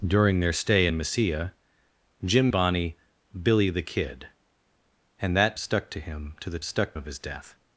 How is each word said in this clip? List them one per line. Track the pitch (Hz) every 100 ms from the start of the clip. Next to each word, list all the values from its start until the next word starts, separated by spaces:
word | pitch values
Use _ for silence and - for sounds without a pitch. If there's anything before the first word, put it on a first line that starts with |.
During | 90 101 104 92
their | 87
stay | 85 - 101
in | 87
Mesilla, | 80 78 - 104 76 87 _ _ _ _ _ _ _
Jim | 92 120 131
Bonney, | 101 90 90 85 - _ _ _ 95
"Billy | 87 110 98
the | 87
Kid," | 80 - 73 - - _ _ _ _ _ _ _ _ _
and | 95 90
that | 107 -
stuck | - 104 -
to | 92
him | 80 78 76 76
to | -
the | 82
stuck | - - 101
of | -
his | 76 76
death. | - 69 - _ _